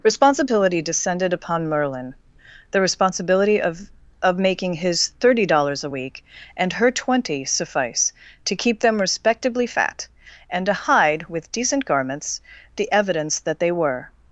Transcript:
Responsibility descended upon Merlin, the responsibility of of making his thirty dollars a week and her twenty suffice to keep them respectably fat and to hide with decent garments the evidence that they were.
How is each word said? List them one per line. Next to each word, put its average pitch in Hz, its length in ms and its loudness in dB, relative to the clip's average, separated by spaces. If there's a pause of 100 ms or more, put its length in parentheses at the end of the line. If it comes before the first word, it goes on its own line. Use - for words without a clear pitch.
Responsibility 220 760 2
descended 180 500 -2
upon 165 380 -4
Merlin, 135 460 -4 (560)
the 196 100 2
responsibility 190 800 2
of 175 300 -6 (320)
of 180 160 2
making 185 340 0
his 170 360 0 (100)
thirty 233 260 4
dollars 147 380 2
a 143 80 -8
week 135 340 -10 (320)
and 185 160 -2
her 233 180 2
twenty 247 540 -2
suffice - 680 -2 (320)
to 196 100 -2
keep 226 240 0
them 220 220 4
respectably 233 640 0
fat - 420 -4 (400)
and 185 160 -4
to 196 100 0
hide 160 500 2
with 165 280 -10
decent 262 320 -2
garments 139 560 -4 (360)
the - 140 -4
evidence 170 500 0
that 156 200 -4
they 175 140 0
were. 139 400 -2 (200)